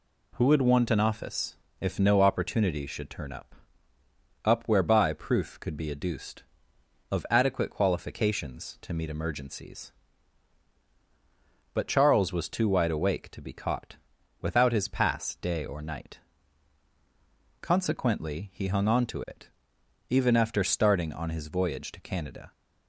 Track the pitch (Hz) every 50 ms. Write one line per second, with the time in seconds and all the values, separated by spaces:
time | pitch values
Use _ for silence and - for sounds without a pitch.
0 | _ _ _ _ _ _ - - 120 135 151 139 131 123 123 123 120 - 117 104
1 | 107 110 107 - - - - - - - - _ _ _ _ _ - 92 - -
2 | 98 101 104 98 98 98 - - 87 - - 117 107 92 73 73 71 71 - -
3 | 71 - - - 76 69 65 57 50 _ - - _ _ _ _ _ _ _ _
4 | _ _ _ _ _ _ _ _ - 107 117 113 - - 107 98 87 80 110 110
5 | 95 80 78 - - - 127 104 85 - - - - 95 78 73 80 76 73 73
6 | 90 90 78 - - - - - - _ _ _ _ _ _ _ _ _ _ _
7 | _ _ 101 87 - - 113 120 127 135 - - 107 85 - - 104 95 90 82
8 | - 82 - - 113 107 104 - - 67 64 78 - - - _ - - 85 82
9 | 80 76 76 76 80 82 78 76 67 71 - - - - 95 - - - _ _
10 | _ _ _ _ _ _ _ _ _ _ _ _ _ _ _ _ _ _ _ _
11 | _ _ _ _ _ _ _ _ _ _ _ _ _ _ _ 110 101 - - 139
12 | 143 147 131 110 98 87 90 87 - - - - 113 104 95 92 85 82 80 76
13 | 85 98 85 - - - - - 71 69 - - - 85 76 - - _ - _
14 | _ _ _ _ _ _ _ _ - 87 - 120 127 123 117 107 92 - - -
15 | 110 85 - - - - - _ - 90 87 160 147 - 69 76 76 - 78 156
16 | - - - - _ _ _ _ _ _ _ _ _ _ _ _ _ _ _ _
17 | _ _ _ _ _ _ _ _ _ _ _ _ - - 123 101 - - - -
18 | - 123 107 - - 78 73 80 104 98 _ - 95 92 98 98 98 104 113 123
19 | 123 - - 71 - - - _ - _ _ _ _ _ _ _ _ _ _ _
20 | _ _ 127 131 127 123 117 117 113 107 - 107 92 - - - 110 104 101 90
21 | 85 78 - - 82 82 80 80 76 76 82 92 92 82 69 64 69 - - -
22 | _ - 95 87 76 69 - - - - _ _ _ _ _ _ _